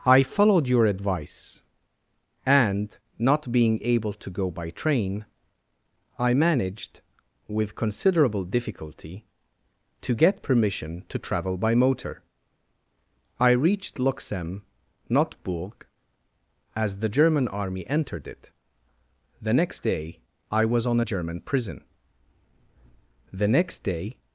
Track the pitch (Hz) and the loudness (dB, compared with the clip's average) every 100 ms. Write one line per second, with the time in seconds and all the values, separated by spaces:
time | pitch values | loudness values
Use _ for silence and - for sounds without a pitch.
0 | 127 131 135 - 208 190 131 123 110 98 | 6 4 4 2 4 4 2 2 2 2
1 | 98 90 78 - - - _ _ _ _ | -2 -2 -6 -12 -12 -16 _ _ _ _
2 | _ _ _ _ - 139 113 98 104 - | _ _ _ _ 2 2 4 0 -4 -10
3 | _ - 120 147 127 123 113 110 120 117 | _ -2 0 0 0 2 2 2 0 0
4 | 107 98 - 92 92 90 82 - 156 135 | 0 -6 -8 -4 -4 -4 -10 -4 0 0
5 | 95 101 104 _ _ _ _ _ _ _ | 0 -4 -8 _ _ _ _ _ _ _
6 | _ - 123 127 165 147 95 104 - - | _ -2 0 4 4 2 0 -4 -14 -18
7 | _ _ _ _ - 107 107 - 110 - | _ _ _ _ -6 -2 -2 -2 -4 0
8 | 190 170 131 104 92 120 120 - 78 - | 2 4 2 0 -2 -2 -4 -10 -14 -12
9 | 82 95 _ _ _ _ _ _ _ _ | -14 -14 _ _ _ _ _ _ _ _
10 | - 117 165 202 - 120 107 - 80 87 | -4 4 2 2 0 2 2 -2 -8 -8
11 | - 120 - 92 90 92 110 117 127 127 | -8 -8 -4 -2 -2 -2 2 4 2 0
12 | 80 - _ _ _ _ _ _ _ _ | -6 -10 _ _ _ _ _ _ _ _
13 | _ _ _ _ 123 123 156 202 - - | _ _ _ _ 4 4 2 0 -4 -2
14 | 127 - - 98 85 98 _ _ _ _ | -2 -2 -4 -4 -4 -8 _ _ _ _
15 | _ 127 165 - 101 87 95 - - _ | _ 0 0 -4 -6 -4 -6 -12 -20 _
16 | _ _ _ _ _ _ _ 113 107 98 | _ _ _ _ _ _ _ -4 -2 -2
17 | 107 117 165 151 123 101 95 95 - 151 | -2 2 4 4 0 -2 -4 -4 -2 -2
18 | 151 82 71 - - _ _ _ _ _ | -2 -6 -10 -16 -20 _ _ _ _ _
19 | _ _ _ _ 107 123 175 - 113 87 | _ _ _ _ 0 0 0 -2 -2 -2
20 | 78 - _ _ _ 107 110 120 120 120 | -6 -12 _ _ _ 0 2 2 2 0
21 | 113 95 82 85 - 135 110 71 _ _ | 0 -2 -4 -6 -2 -2 -2 -10 _ _
22 | _ _ _ _ _ _ _ _ - - | _ _ _ _ _ _ _ _ -20 -20
23 | _ _ _ 95 101 131 180 - - 85 | _ _ _ -2 2 2 0 -4 -4 -4
24 | 98 - _ | -6 -10 _